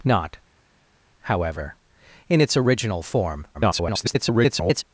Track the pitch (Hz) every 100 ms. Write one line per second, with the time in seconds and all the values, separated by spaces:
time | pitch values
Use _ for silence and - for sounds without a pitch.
0 | - 107 80 - _ _ _ _ _ _
1 | _ _ - 98 82 80 73 - _ _
2 | - - _ 170 147 139 123 127 113 90
3 | - 123 87 76 - - 110 - 85 104
4 | - 127 - 117 131 - - - -